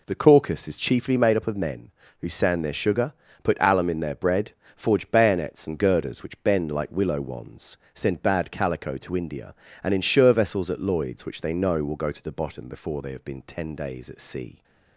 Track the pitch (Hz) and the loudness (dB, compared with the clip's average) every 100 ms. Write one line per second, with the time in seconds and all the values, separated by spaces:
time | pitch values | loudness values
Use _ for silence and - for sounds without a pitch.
0 | - 98 151 143 - 78 - - - 123 | -8 4 8 8 6 -4 -6 -4 0 0
1 | - 127 117 110 110 101 82 60 60 _ | 2 2 4 2 0 -2 -4 -4 -14 _
2 | _ _ 87 - 95 87 78 76 104 104 | _ _ -8 0 2 2 -2 -2 0 0
3 | 131 _ _ - - - 98 95 87 80 | -2 _ _ -4 -2 2 4 4 2 -2
4 | 78 71 90 92 107 _ _ _ - 101 | -4 -2 0 0 -2 _ _ _ 0 0
5 | - 113 113 92 73 - - 78 98 90 | 2 4 4 2 -4 -8 -10 0 2 2
6 | 65 58 - - 107 98 80 73 76 87 | 0 -10 -14 -4 0 2 0 -4 -4 -2
7 | 95 73 65 62 57 57 - - _ - | 0 0 -4 -8 -12 -16 -16 -16 _ -2
8 | 107 85 104 95 - - 95 82 - 67 | -2 0 0 0 -2 -2 -2 -2 -6 -8
9 | - 90 85 71 52 - - - 92 98 | -4 -4 -4 -8 -12 -20 -20 -6 -2 0
10 | - 139 127 113 107 98 87 82 95 87 | 2 6 6 6 0 -2 -4 -2 0 -2
11 | 67 60 - - 80 85 95 80 73 76 | -2 -8 -12 -6 -4 -2 0 0 -2 -4
12 | 76 - 78 73 76 - 64 64 87 73 | -6 -6 -10 -6 -8 -8 -14 -10 -6 -6
13 | 67 65 - 67 - - 80 71 71 64 | -6 -10 -10 -12 -12 -10 -8 -8 -8 -10
14 | 62 - - 69 57 50 _ _ _ | -14 -10 -8 -8 -10 -16 _ _ _